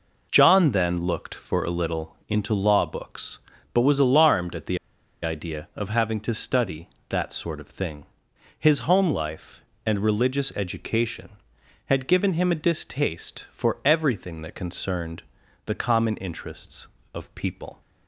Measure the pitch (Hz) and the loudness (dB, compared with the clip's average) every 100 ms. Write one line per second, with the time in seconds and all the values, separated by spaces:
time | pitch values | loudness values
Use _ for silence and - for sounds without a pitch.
0 | _ _ _ - 143 190 165 98 87 90 | _ _ _ 4 6 6 4 4 2 0
1 | 87 82 - - - 90 85 87 82 80 | 0 -2 -4 -18 -2 -2 0 -2 -2 -2
2 | 80 _ _ 107 - 104 101 101 85 80 | -6 _ _ -2 0 0 4 4 2 -6
3 | - - - - _ - _ 120 127 143 | -10 -12 -14 -14 _ -20 _ 2 2 4
4 | 131 139 156 101 90 82 - 90 _ _ | 4 6 4 4 -2 -6 -4 -6 _ _
5 | _ _ 82 80 85 76 78 - 98 117 | _ _ -6 -4 -6 -8 -10 -8 -2 -2
6 | 110 110 113 113 - 131 101 80 - _ | 0 -2 -2 -4 0 0 0 -6 -12 _
7 | _ 92 82 - 85 76 71 - 87 73 | _ -4 -2 -6 -6 -8 -10 -6 -6 -6
8 | - _ _ _ - _ 156 139 117 190 | -16 _ _ _ -20 _ 2 2 2 2
9 | 185 92 76 80 - - _ _ - 104 | 4 0 -2 -6 -14 -20 _ _ -2 0
10 | 107 104 131 135 135 - 95 - - 113 | 2 2 0 0 -4 -4 -6 -6 -2 -2
11 | 117 - 87 - _ _ _ _ - 135 | -2 -6 -16 -20 _ _ _ _ -2 0
12 | 131 180 196 165 180 165 170 160 - 135 | 2 2 2 2 0 2 0 0 -6 -2
13 | 120 82 - - - - 117 - 139 160 | -2 -2 -10 -12 -16 -2 -2 2 2 2
14 | 156 104 90 82 80 - 90 - - 90 | 2 0 -6 -8 -8 -6 -6 -4 -4 -2
15 | 82 82 _ _ _ _ - 104 - 113 | -4 -8 _ _ _ _ -6 -4 2 2
16 | 113 110 95 82 82 76 - - - _ | 2 -2 -6 -8 -10 -12 -12 -12 -14 _
17 | _ - - - 117 - - - _ _ | _ -10 -10 -4 -4 -4 -14 -14 _ _